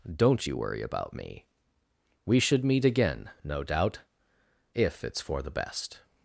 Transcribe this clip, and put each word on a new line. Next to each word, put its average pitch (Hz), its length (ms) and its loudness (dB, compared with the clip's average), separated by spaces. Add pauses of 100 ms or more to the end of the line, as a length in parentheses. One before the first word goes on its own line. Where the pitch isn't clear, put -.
Don't 117 420 4
you 67 100 -2
worry 53 280 -4
about 50 320 -6
me. 50 320 -12 (800)
We 123 140 6
should 131 260 2
meet 135 200 4
again, 98 440 2 (140)
no 71 200 -4
doubt, 80 360 0 (720)
if 101 300 0
it's - 180 -8
for 69 200 -4
the 65 100 -8
best." - 500 -8 (220)